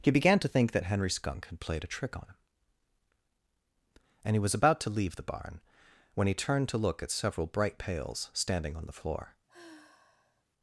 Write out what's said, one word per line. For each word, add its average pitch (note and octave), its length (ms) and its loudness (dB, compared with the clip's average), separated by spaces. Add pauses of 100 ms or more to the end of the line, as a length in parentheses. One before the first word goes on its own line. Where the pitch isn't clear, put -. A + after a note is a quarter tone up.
He D3 100 6
began E3+ 280 6
to - 80 0
think A#2+ 240 4
that F#2 140 0
Henry G2 260 0
Skunk - 360 -6
had E2 120 -12
played D#2+ 240 -4
a - 80 -10
trick - 240 -6
on - 80 -8
him. - 120 -20 (1900)
And G#2+ 100 4
he G#2+ 40 6
was G2+ 140 2
about D3+ 280 4
to - 80 -4
leave G#2 260 -2
the - 80 -10
barn - 380 -8 (540)
when G2+ 120 4
he G2 80 2
turned C#3 340 0
to - 80 -4
look G#2 260 0
at - 80 -8
several F2 360 -2
bright G#2 340 -2
pails - 560 -6
standing E2 440 -2
on D#2+ 100 -8
the D2 60 -12
floor. - 440 -8 (1300)